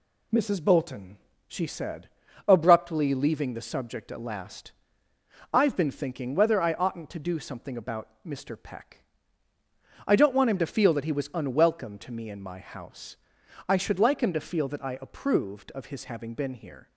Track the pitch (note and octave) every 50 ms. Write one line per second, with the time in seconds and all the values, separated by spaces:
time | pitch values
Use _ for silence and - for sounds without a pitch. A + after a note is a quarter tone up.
0 | _ _ _ _ _ _ G#3+ A#3+ - - G3+ F3+ D3 G3+ F3+ E3 D#3 - C3+ G#2+
1 | F#2+ F#2 G2+ - _ _ _ _ _ _ - - E3+ D3 - - C#3+ G#2 D#2+ E2
2 | - - _ _ _ _ - - - - G3 E3+ D3 F3 E3+ E3+ - - E3 D#3
3 | D3+ C#3 C#3 C3 C3+ D3+ D#3+ C3 D3 B2+ A#2+ A2+ - - - C#3+ B2 A#2 - A2+
4 | - - - - A#2 A#2+ G#2+ G2 F2+ F#2 - - - - _ _ _ _ _ _
5 | _ _ _ _ _ _ _ - - _ - B3 D4 C#4+ - - E3 C#3+ B2 -
6 | D3 C3 B2 - B2+ B2 C#3 E3+ G#3 G#3+ A3 G3 E3 E3+ D#3+ - F3+ F#3+ - F3
7 | D#3+ - - E3 C#3 F3 F3 D3+ - - B2+ A#2 _ C#3+ B2 A#2 A2 - A#2 A2
8 | A2 _ _ _ _ F3 C#3+ - - - A#2 - _ - - - - _ - _
9 | _ _ _ _ _ _ _ _ _ _ _ _ _ _ _ _ _ _ - -
10 | - - G#3 G3 D4 C#4 A#3+ C4 C4 A#3 G#3 E3+ E3 - - A3 G#3 F3+ D3+ C#3+
11 | C3 D#3+ C#3+ C#3+ C3 - - F3 D3 C3+ B2 C#3+ E3 E3 - - C3+ G#2+ G#2 G2+
12 | - C#3 A#2+ A2+ A2+ A2 G#2 G2+ G2 F#2+ F2+ F#2 - - - G2 F2 - - -
13 | - - - _ _ _ _ _ _ _ - - - - G3 F#3 - - F#3+ E3+
14 | G#3 B3+ C#4+ - C4 G3+ D#3 D#3 - - - D#3+ C#3+ C3 D3 C3 C3+ C3+ B2+ -
15 | C#3 - - - - C#4 C4+ D#3 A2+ F#2+ G2+ G2+ - - - C#3 - - C#3+ B2+
16 | - - B2 A2 A#2+ A2+ A#2 B2+ C#3 C3 B2+ G#2+ - E2+ D2+ C2 - _ _